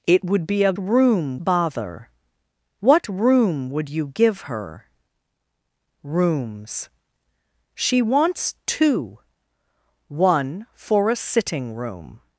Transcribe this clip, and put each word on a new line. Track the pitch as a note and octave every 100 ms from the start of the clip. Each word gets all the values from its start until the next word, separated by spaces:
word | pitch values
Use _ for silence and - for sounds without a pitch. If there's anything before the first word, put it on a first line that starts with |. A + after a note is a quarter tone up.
| -
"It | F3+
would | F3 G3 D#3+
be | G3+
a | G3 F#3
room | F#3 B3 C4 G#3 C#3+ B2+
bother. | E3+ F3+ E3+ B2+ G2 E2+ A#2+ _ _ _ _ _ _ _
What | G#3+ E4 -
room | F#3 A#3 C4 G#3+ D3+ B2+
would | C#3+ D3
you | D3+ D3
give | C3+ A3+ F#3+
her?" | C3+ A2+ F2+ D#2+ _ _ _ _ _ _ _ _ _ _ _ _
"Rooms. | C#3+ E3 F3+ D3+ A#2 G#2 G#2 - - _ _ _ _ _ _ _ _
She | - - B3+
wants | A3 C4+ E4 F4+ - - -
two. | - D#4 A3 G#2 G#2 _ _ _ _ _ _ _ _ _
One | D3 F#3 D#3 C3 F3 A3+
for | _ - G#3+ G3+
a | A#3+
sitting | - A#3 - D3+ B2
room." | A2+ A#2+ F2+ C#2 A2 _